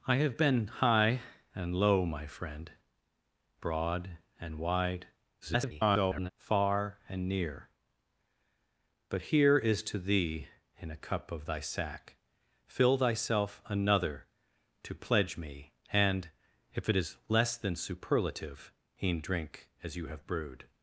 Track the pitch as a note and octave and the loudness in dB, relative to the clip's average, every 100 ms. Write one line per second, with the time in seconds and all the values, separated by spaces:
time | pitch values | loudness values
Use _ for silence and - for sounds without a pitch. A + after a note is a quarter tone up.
0 | - B2+ D3 A#2 D3+ B2 G#2+ - B2 A2+ | 2 2 2 2 2 2 0 2 4 6
1 | G#2+ B2 - - _ F#2+ F2 F2+ G#2 G2 | 4 2 -6 -20 _ -6 -2 2 4 4
2 | F2 D2+ D2 - D#2 D2+ E2 - _ _ | 2 -4 -8 -10 -10 -8 -12 -18 _ _
3 | _ _ _ _ _ _ E2+ D#2+ E2 F2 | _ _ _ _ _ _ -4 0 0 -2
4 | F2+ E2 _ _ D#2+ D#2 E2 F2+ F2+ F2+ | -6 -14 _ _ -8 -4 0 0 0 -4
5 | - _ _ _ - B2 C3 D2+ G#2+ G2+ | -10 _ _ _ -4 -2 -2 0 2 4
6 | F#2+ F#2 F#2 _ - G#2 G2+ G2+ G#2 - | 2 0 -6 _ 0 2 2 0 -2 -10
7 | - F#2 F#2 G2 E2 C#2 - _ _ _ | -10 -4 -2 -2 -2 -6 -18 _ _ _
8 | _ _ _ _ _ _ _ _ _ _ | _ _ _ _ _ _ _ _ _ _
9 | _ G2 - D3+ C#3+ C#3+ A2+ G#2 - G2+ | _ -6 0 4 6 6 2 0 -2 -6
10 | F#2 G2+ E2+ D#2+ - _ _ - E2 D2+ | 0 0 0 -4 -8 _ _ -12 -10 -10
11 | - F#2 - E2 D#2 D#2 - - D#2 - | -4 -6 -4 -8 -6 -6 -4 -6 -6 -8
12 | - _ _ _ _ _ _ - B2+ C3+ | -18 _ _ _ _ _ _ 2 4 4
13 | B2+ A2+ - A2 G2+ - - G2+ G2+ G2+ | 2 0 0 0 0 -6 -4 0 4 4
14 | E2 C#2+ - _ _ _ _ _ - - | 2 -4 -16 _ _ _ _ _ -12 -12
15 | - A2+ F#2+ - D2+ C#2 C#2+ _ _ G#2 | 2 2 2 -4 -8 -10 -16 _ _ 2
16 | G2+ F#2+ - _ _ _ _ - - F#2+ | 2 2 -4 _ _ _ _ -6 0 0
17 | E2+ - _ A2 A#2 - G2+ E2+ - F2 | -2 -10 _ 2 2 -2 -4 -4 -6 -8
18 | - C3+ F2 - D2+ C#2+ - _ _ _ | 0 0 0 -4 -10 -12 -18 _ _ _
19 | F#2+ E2 D#2 F2+ D#2 - - _ E2+ E2 | -2 -2 -2 -4 -4 -12 -20 _ -10 -8
20 | D2+ C#2+ - E2+ D2+ C2 - _ | -8 -10 -6 -4 -4 -12 -20 _